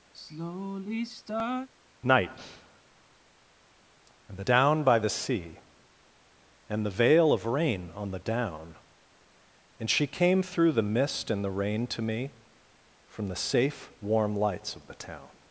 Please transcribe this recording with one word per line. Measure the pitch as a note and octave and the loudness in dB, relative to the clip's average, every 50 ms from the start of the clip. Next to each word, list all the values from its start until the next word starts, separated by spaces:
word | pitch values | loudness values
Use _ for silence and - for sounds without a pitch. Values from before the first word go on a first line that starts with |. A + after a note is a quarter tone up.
| _ _ _ - - - D3+ D#3 E3 E3+ F3 F#3+ G3 G3 G3 G3 F#3+ G#3 A3 A3+ A#3 A#3 - - - - G#3+ A3+ A3+ A#3+ B3+ B3+ C4 - _ _ _ _ _ _ - | _ _ _ -20 -18 -14 -10 -8 -8 -8 -6 -8 -8 -6 -8 -8 -6 -6 -4 -4 -4 -6 -8 -16 -10 -6 -4 -4 -2 -2 -4 -6 -6 -10 _ _ _ _ _ _ 4
NIGHT, | B2 C3 A#2 F#2 - - - - - - - - - _ _ _ _ _ _ _ _ _ _ _ _ _ _ _ _ _ _ _ _ _ _ _ _ _ _ _ _ _ _ _ - | 4 4 6 4 0 -8 -14 -18 -18 -18 -20 -20 -20 _ _ _ _ _ _ _ _ _ _ _ _ _ _ _ _ _ _ _ _ _ _ _ _ _ _ _ _ _ _ _ -18
and | G2+ | -12
the | F#2 | -6
down | G2 A#2+ B2 B2 C3+ C#3+ D#3 D#3 | 2 4 4 6 6 4 4 4
by | D3 C3 A#2+ | 4 4 4
the | A2+ G#2 G#2 | 4 4 0
sea, | - - - - C3 G2 E2+ E2 E2 - - _ _ _ _ _ _ _ _ _ _ _ _ _ _ _ _ _ _ _ _ | -2 -4 -4 -2 -4 -4 -4 -8 -16 -18 -20 _ _ _ _ _ _ _ _ _ _ _ _ _ _ _ _ _ _ _ _
And | - G#2+ G#2+ G#2+ | -4 -4 -2 -2
the | G#2+ F#2 | -2 2
veil | G2+ A#2 B2+ D3+ E3 E3 D#3 B2+ | 4 6 6 8 8 6 6 4
of | G#2 F#2 | 2 2
rain | A2+ B2 D3 E3+ D3 G#2+ F#2 F2+ E2+ E2 | -2 0 0 0 0 0 -2 -6 -10 -8
on | G2+ G#2 G2 | -8 -6 -6
the | F#2+ F2+ | -6 -6
down; | - - A2+ B2 A#2+ F#2+ D#2+ D#2+ D#2+ E2 E2 - _ _ _ _ _ _ _ _ _ _ _ _ _ _ _ _ _ _ _ - | -4 -2 -2 -2 -2 -4 -6 -10 -14 -16 -18 -20 _ _ _ _ _ _ _ _ _ _ _ _ _ _ _ _ _ _ _ -8
And | A2 G#2+ | -2 -2
she | - - D3 | 0 0 0
came | C#3 - - F3 F3+ F#3 F#3+ | -2 0 2 4 4 4 2
through | F3+ - - E3 E3 E3 | 0 -2 0 2 2 4
the | C#3+ A#2 | 4 2
mist | G#2+ G#2 G#2+ A#2+ C#3 D3 - - - - | 2 2 2 0 0 0 -2 -8 -4 -2
and | A2 G2 G2+ | -2 -2 -2
the | G2 | -2
rain | F#2+ G2 G2 G#2 G#2+ A2 A#2+ | -2 -2 -2 0 0 -2 -2
to | A#2 - - | -4 -4 -4
me | A2 A2 A2 A2+ C3 C#3 - - _ _ _ _ _ _ _ _ _ _ _ _ _ | -4 -4 -4 -4 -6 -8 -10 -18 _ _ _ _ _ _ _ _ _ _ _ _ _
From | _ - - G#2+ | _ -8 -6 -6
the | F#2+ F#2 | -6 -4
safe | - - - - B2 B2+ C#3+ - - - - - _ | -6 -4 0 2 2 2 2 -2 -8 -18 -20 -16 _
warm | G#2 G2+ A2 A2 G#2+ G#2 G#2 | -2 0 2 2 2 0 0
lights | G2+ G#2 G#2 F#2 F2 - - - | 0 0 0 0 -4 -8 -12 -12
of | E2 - | -14 -16
the | - - | -20 -18
town. | _ - - E2 G#2 C#3 - - _ _ _ | _ -14 -12 -12 -14 -14 -20 -20 _ _ _